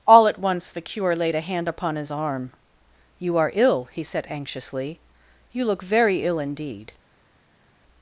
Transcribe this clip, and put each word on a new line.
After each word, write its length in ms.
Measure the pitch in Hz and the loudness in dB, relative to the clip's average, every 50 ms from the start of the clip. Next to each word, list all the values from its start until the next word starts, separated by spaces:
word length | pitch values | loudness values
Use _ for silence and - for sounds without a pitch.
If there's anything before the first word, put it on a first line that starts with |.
| _ | _
All 200 | - 226 233 220 | 10 10 10 10
at 120 | 214 - - | 6 0 0
once 320 | 185 190 185 175 - - | -2 -2 -2 -2 -6 -10
the 100 | - 175 | -12 -12
Cure 340 | 165 - - 220 196 180 170 | -12 -10 -6 -2 0 0 0
laid 200 | 165 170 165 156 | 0 0 -2 -2
a 60 | 156 | -2
hand 260 | 156 175 190 175 170 | -4 -4 -4 -4 -4
upon 280 | 170 160 - 180 165 156 | -4 -6 -4 -4 -4 -4
his 160 | 151 147 147 | -4 -6 -6
arm. 420 | 147 147 156 151 139 131 127 127 - _ _ _ _ _ _ _ _ _ _ _ _ _ | -6 -4 -4 -4 -4 -4 -6 -10 -14 _ _ _ _ _ _ _ _ _ _ _ _ _
"You 180 | 185 175 170 | -4 0 2
are 160 | 165 156 143 | 2 0 2
ill," 340 | - 196 240 269 190 127 123 | 2 2 2 2 2 0 -4
he 180 | - - 170 156 | -6 -10 -10 -8
said 240 | - - 165 - - | -6 -6 -6 -6 -6
anxiously. 680 | 160 147 143 - - 135 - - - 131 131 143 170 _ _ _ _ _ _ _ _ _ _ _ | -10 -10 -10 -10 -10 -10 -10 -6 -6 -6 -6 -6 -10 _ _ _ _ _ _ _ _ _ _ _
"You 140 | - 240 254 | -6 -4 -2
look 180 | 220 202 180 | -2 -2 -2
very 420 | 185 180 214 226 233 214 190 170 - | -2 0 2 4 4 4 2 2 0
ill 140 | 175 170 160 | 0 -2 -2
indeed. 540 | 143 143 147 147 151 143 110 98 107 - - _ _ _ _ _ _ _ _ _ _ _ _ _ _ _ _ _ _ _ _ _ | -2 -4 -6 -6 -8 -10 -10 -12 -14 -18 -20 _ _ _ _ _ _ _ _ _ _ _ _ _ _ _ _ _ _ _ _ _